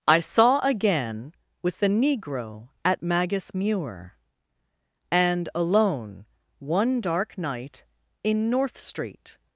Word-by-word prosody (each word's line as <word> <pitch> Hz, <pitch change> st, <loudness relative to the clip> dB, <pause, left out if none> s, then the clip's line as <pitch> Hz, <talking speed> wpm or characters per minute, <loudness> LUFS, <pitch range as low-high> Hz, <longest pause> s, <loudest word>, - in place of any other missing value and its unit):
I 155 Hz, +2 st, +8 dB
saw 235 Hz, +10 st, +5 dB
again 160 Hz, -, 0 dB, 0.3 s
with 180 Hz, -1 st, -2 dB
the 205 Hz, -, +3 dB
negro 145 Hz, -, -1 dB
at 185 Hz, +1 st, +1 dB
Magus 180 Hz, +3 st, -1 dB
Muir, 165 Hz, -, -3 dB, 1.0 s
and 175 Hz, -1 st, +3 dB
alone 170 Hz, -, +1 dB, 0.3 s
one 205 Hz, -, +1 dB
dark 185 Hz, +2 st, -2 dB
night 135 Hz, -5 st, -6 dB, 0.4 s
in 215 Hz, +1 st, +1 dB
North 260 Hz, +1 st, 0 dB
Street. -, -, -9 dB
175 Hz, 105 wpm, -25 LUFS, 140-215 Hz, 1.0 s, I